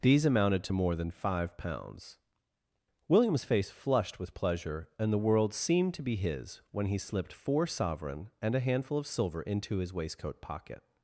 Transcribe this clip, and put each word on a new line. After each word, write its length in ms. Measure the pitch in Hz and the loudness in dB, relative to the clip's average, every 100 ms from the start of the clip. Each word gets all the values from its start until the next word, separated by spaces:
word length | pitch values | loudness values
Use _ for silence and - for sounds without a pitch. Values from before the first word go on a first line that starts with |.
These 240 | 127 143 | 6 6
amounted 380 | 156 117 101 95 | 6 4 4 2
to 80 | - | 0
more 240 | 95 90 85 | 2 2 2
than 140 | 85 | -2
five 480 | - 101 90 85 - | -4 -2 -2 -2 -6
pounds. 600 | 90 65 50 50 - - _ _ _ _ _ _ _ _ - | -8 -6 -10 -14 -20 -20 _ _ _ _ _ _ _ _ 4
William's 360 | 185 233 147 | 4 6 2
face 260 | - 110 95 | 2 0 0
flushed 480 | - - 127 101 - | -6 0 2 0 -8
with 160 | 90 | -10
pleasure, 540 | - 90 87 82 76 80 - | -2 -2 -2 -4 -8 -10 -4
and 140 | 110 | 0
the 60 | 104 | 2
world 340 | 107 110 107 | 4 4 2
seemed 420 | - - 175 185 165 | -2 2 2 2 -2
to 60 | |
be 140 | 127 107 | -4 -2
his 460 | 92 69 57 - _ | -2 -2 -8 -16 _
when 140 | 98 101 | -2 0
he 120 | 98 | -2
slipped 360 | - 98 87 | -2 -4 -4
four 320 | - - 143 170 | -8 -2 0 0
sovereign 640 | - 90 78 76 71 95 _ | -2 -2 -2 -6 -8 -12 _
and 160 | 110 127 | -2 -2
a 40 | |
handful 380 | 127 127 139 147 | 0 -2 -2 -4
of 80 | 143 | -4
silver 360 | - 95 82 | -2 -2 -2
into 360 | 76 104 - 98 | -4 -4 -2 -4
his 140 | 90 | -2
waistcoat 480 | 92 80 - 76 - | -4 -6 -6 -10 -10
pocket. 420 | - 73 - - _ _ | -10 -12 -10 -16 _ _